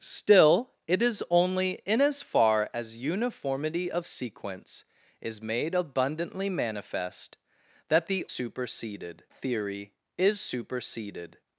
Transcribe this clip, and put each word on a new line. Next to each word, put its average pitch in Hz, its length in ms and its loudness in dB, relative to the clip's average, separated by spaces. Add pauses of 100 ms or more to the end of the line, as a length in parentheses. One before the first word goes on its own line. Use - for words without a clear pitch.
Still, 190 680 6 (160)
it 185 120 2
is 233 300 0
only 185 560 2
in 220 160 2
as 285 220 2
far 110 500 2
as 113 240 -6
uniformity 160 920 -2
of - 180 -4
sequence - 760 -6 (380)
is 113 220 -6
made 123 320 -2
abundantly 165 760 -2
manifest, 104 880 -4 (500)
that 170 200 2
the 190 180 -4
superseded 107 1080 -8
theory 101 600 -4 (260)
is 202 220 2
superseded. 107 1000 -8 (220)